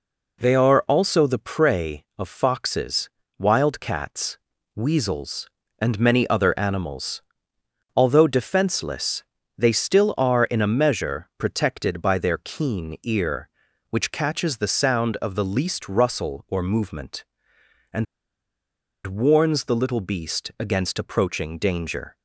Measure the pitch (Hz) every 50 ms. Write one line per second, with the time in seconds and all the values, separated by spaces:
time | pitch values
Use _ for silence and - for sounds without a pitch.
0 | _ _ _ _ _ _ _ _ 120 123 131 131 131 131 135 139 - - 139 165
1 | 196 - - 170 151 135 123 - _ - - - 160 147 107 87 82 78 76 73
2 | _ _ _ - 98 - - - - 131 127 - - - - 87 65 65 - -
3 | - - _ _ _ _ _ _ 95 104 110 127 143 151 - - - - 95 76
4 | 73 - _ - - - - _ _ _ _ _ _ _ _ 104 110 143 165 156
5 | 110 98 80 71 69 - - - - _ _ _ _ _ _ _ 107 120 113 98
6 | 117 120 120 123 117 - 110 101 98 92 - - 101 101 98 98 87 73 69 65
7 | - - - - _ _ _ _ _ _ _ _ _ _ _ _ _ _ _ 123
8 | 127 123 127 151 160 147 - 127 - - - 185 196 185 - - - 76 69 -
9 | - - - - _ _ _ _ _ _ _ - 117 120 113 - - - 185 196
10 | 208 214 - - 131 127 127 120 120 - 120 110 107 104 110 131 151 151 120 -
11 | 92 73 69 76 85 _ _ _ - 104 _ - 151 131 _ - - 101 87 87
12 | - 98 95 92 82 90 82 - _ - - - 156 139 110 92 82 78 78 -
13 | - 120 113 104 90 80 71 64 - _ _ _ _ _ _ _ _ _ - 113
14 | - - - - 156 143 165 - - 165 127 - - - - - - 135 127 117
15 | 117 117 104 - - 107 92 101 101 95 98 120 160 180 - - - - 95 104
16 | 123 120 - - 92 76 69 69 - _ 98 95 90 92 104 113 104 - - 76
17 | 65 - - - - _ _ _ _ _ _ _ _ _ _ _ _ _ - 98
18 | 113 _ _ _ _ _ _ _ _ _ _ _ _ _ _ _ _ _ _ _
19 | - 95 95 104 120 143 156 156 160 160 156 139 - - 123 117 123 127 127 117
20 | 95 87 101 87 80 78 - - _ - - _ 107 101 101 95 92 - - -
21 | - - - 117 98 90 - - 85 78 82 82 - 98 90 85 82 80 - 69
22 | - - _ _